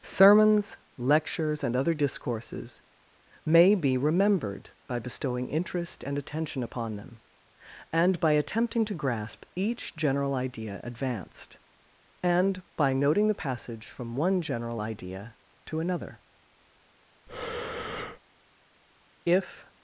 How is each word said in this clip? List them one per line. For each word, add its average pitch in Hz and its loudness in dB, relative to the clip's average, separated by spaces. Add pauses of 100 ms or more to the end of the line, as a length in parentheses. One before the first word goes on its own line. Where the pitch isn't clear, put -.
Sermons, 208 6 (200)
lectures 151 0
and 120 0
other 139 2
discourses 120 -4 (640)
may 175 6
be 143 2
remembered 156 2 (160)
by 120 -2
bestowing 123 -4
interest 175 -4
and 143 -4
attention 143 -4
upon 113 -4
them, 104 -12 (720)
and 170 2
by 156 4
attempting 226 0
to 208 -4
grasp 120 -4 (120)
each 214 -4
general 139 0
idea 120 -4
advanced, 123 -6 (640)
and 185 2 (140)
by 135 2
noting 151 2
the 208 2
passage 120 -6
from 117 -8
one 180 2
general 117 -4
idea 104 -6 (300)
to 156 -4
another. 165 -4 (3000)
If - 0 (140)